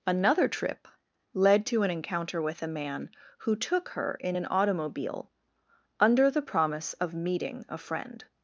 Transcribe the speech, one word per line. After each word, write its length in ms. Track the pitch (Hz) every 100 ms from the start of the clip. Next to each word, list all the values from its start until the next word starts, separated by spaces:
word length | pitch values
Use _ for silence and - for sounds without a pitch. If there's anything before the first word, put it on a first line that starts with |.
Another 420 | - 180 196 320 -
trip 400 | - - - - _ _ _ _
led 320 | 185 196 208 214
to 160 | 233
an 80 | 202
encounter 500 | 170 - 175 165 170
with 200 | 156 160
a 60 | 160
man 420 | 156 147 139 147 - - _
who 160 | -
took 340 | 214 - 359 359
her 280 | - - -
in 180 | 185 180
an 100 | 175
automobile 840 | 185 202 180 151 143 120 - - _ _ _ _ _ _ _
under 320 | 220 240 269
the 100 | 285
promise 520 | 285 175 156 151 -
of 200 | - 170
meeting 520 | 165 175 180 - - -
a 100 | 160
friend. 460 | - 165 - - - _